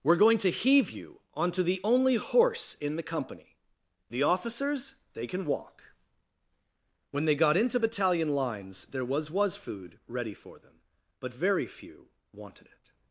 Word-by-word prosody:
We're 165 +5 +5
going 225 +5 +5
to 195 - +3
heave 270 +9 +4
you - - -12 0.2
onto 180 +1 +1
the 185 +1 -1
only 255 +4 +4
horse 470 - +2
in 150 0 -4
the 165 - -4
Company. 155 -5 -7 0.5
The 125 +4 -2
officers, 245 - 0 0.2
they 115 - -6
can 185 +5 -5
walk!" 145 - -6 1.2
When 145 +2 -2
they 150 -1 +3
got 155 +1 +3
into 245 +3 +2
Battalion 185 -9 +1
lines 105 -8 -3
there 130 -2 -3
was 150 +4 -2
was 200 +2 +1
food 100 - -11
ready 115 -4 -5
for - - -17
them, - - -32 0.4
but - - -7
very - - +1
few - - -16 0.2
wanted - - -15
it. - - -27
175 Hz, 160 wpm, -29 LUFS, 140-225 Hz, 1.2 s, We're